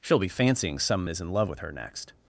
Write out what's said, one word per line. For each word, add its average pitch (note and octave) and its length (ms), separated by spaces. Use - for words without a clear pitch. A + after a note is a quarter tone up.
She'll D#3 180
be F#2+ 80
fancying G2+ 520
some F#2+ 300
is E2+ 120
in E2+ 80
love G2+ 200
with D#2 120
her D#2+ 120
next!" - 420